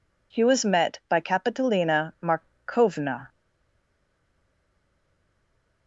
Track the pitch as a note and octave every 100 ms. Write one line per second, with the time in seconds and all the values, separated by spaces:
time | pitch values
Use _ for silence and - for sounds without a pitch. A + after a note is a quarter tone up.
0 | _ _ _ - A#3 C4 G#3 F3+ D#3+ -
1 | _ E3+ - F#3+ B3 A#3+ C4 G3 E3 D3+
2 | D#3+ _ E3+ D#3+ _ _ - - A3+ D#3+
3 | C#3+ A#2+ B2+ _ _ _ _ _ _ _
4 | _ _ _ _ _ _ _ _ _ _
5 | _ _ _ _ _ _ _ _